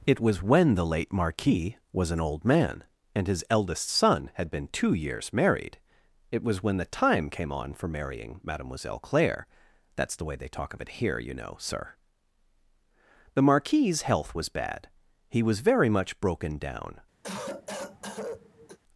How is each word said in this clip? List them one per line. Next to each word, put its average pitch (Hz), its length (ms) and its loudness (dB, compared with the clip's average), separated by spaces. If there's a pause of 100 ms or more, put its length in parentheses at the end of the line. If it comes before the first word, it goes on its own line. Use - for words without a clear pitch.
"It 135 140 4
was 107 220 2
when 139 320 6
the 87 120 2
late 80 280 -2
marquis 90 640 0 (160)
was 90 160 2
an 82 100 0
old 78 240 -2
man 117 420 2 (280)
and 95 140 0
his 95 240 -2
eldest 107 380 0
son 160 460 2
had 85 140 -4
been 73 200 -6
two 220 240 0
years 71 400 -4
married. 143 440 0 (540)
It 120 120 -2
was 101 200 0
when 101 140 2
the 87 80 -2
time 143 440 0
came 78 220 -6
on 69 220 -6
for 90 160 -6
marrying 67 520 -8
Mademoiselle 65 580 -8
Claire; - 480 0 (480)
that's - 200 -2
the 82 100 -8
way 76 100 -4
they 65 120 -12
talk - 260 -8
of - 80 -14
it - 160 -14
here, 80 220 -2
you 60 160 -8
know, 52 240 -10
sir. - 340 -8 (1400)
The 135 80 6
marquis's 156 600 4
health 85 300 0
was 82 160 -4
bad; - 400 -6 (400)
he 117 140 2
was 110 160 2
very 185 300 4
much 98 300 0
broken 82 380 0
down. 60 440 -8 (1900)